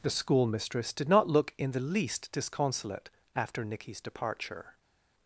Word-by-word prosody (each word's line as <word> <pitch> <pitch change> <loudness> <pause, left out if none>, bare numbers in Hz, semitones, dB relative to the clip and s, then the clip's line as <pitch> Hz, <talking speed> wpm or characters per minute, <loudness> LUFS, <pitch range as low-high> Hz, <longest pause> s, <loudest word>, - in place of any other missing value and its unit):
The - - +1
schoolmistress 120 -1 +1
did 150 0 -4
not 210 +3 +8
look 150 -2 +4
in 135 -2 -1
the 130 - -2
least 180 +11 -2
disconsolate 140 -2 -2 0.3
after 120 - -3
Nicky's 110 -1 -9
departure. - - -7
135 Hz, 135 wpm, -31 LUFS, 120-150 Hz, 0.3 s, not